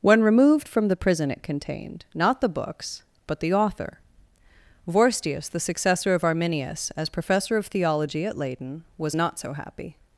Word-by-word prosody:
When 220 +2 +7
removed 270 +8 +6
from 220 -2 +1
the 185 - +2
prison 170 -5 +1
it 130 - -7
contained, 145 -1 -8
not - - +2
the - - +2
books, - - -8 0.2
but 155 -1 -5
the 165 +3 -1
author. 205 -1 -1 0.9
Vorstius, 185 - +2
the 170 - -6
successor 180 +2 +1
of 175 - -2
Arminius 165 -3 -1
as 155 0 -2
Professor 190 +6 -1
of 210 -3 -1
Theology 155 -3 -1
at 215 - -5
Leyden, 135 +2 -8
was 155 -1 -4
not 165 +1 -1
so - - -8
happy. - - -12
170 Hz, 165 wpm, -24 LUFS, 155-200 Hz, 0.9 s, When